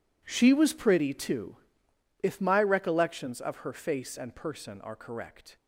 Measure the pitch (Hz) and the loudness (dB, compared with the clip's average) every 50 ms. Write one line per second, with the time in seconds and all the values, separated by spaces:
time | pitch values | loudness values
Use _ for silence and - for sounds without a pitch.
0 | _ _ _ _ _ - - - 240 254 277 285 311 277 - - - 233 185 170 | _ _ _ _ _ -10 0 6 6 6 8 6 4 2 2 0 2 4 4 4
1 | 147 139 135 - - - 165 117 95 - - _ _ _ _ _ _ _ _ _ | 2 -2 -4 -6 -4 -4 -4 -4 -4 -10 -14 _ _ _ _ _ _ _ _ _
2 | _ _ _ _ - 190 - - 196 185 190 208 214 196 196 190 190 185 165 165 | _ _ _ _ -4 -4 -2 -2 0 2 4 4 4 4 2 0 0 0 2 2
3 | 170 165 - - - 131 120 - - 151 139 - - 143 - - - 175 147 135 | 0 0 -2 -10 -10 -10 -10 -6 -8 -8 -8 -6 -10 -10 -10 -6 -6 -4 -4 -4
4 | 123 - - 131 123 117 - - - 160 135 - - - 101 98 - 110 110 _ | -6 -10 -12 -12 -12 -12 -14 -10 -10 -10 -10 -10 -14 -14 -14 -14 -12 -14 -14 _
5 | - - 117 113 92 78 _ - _ - - _ _ | -14 -12 -10 -10 -10 -12 _ -20 _ -20 -20 _ _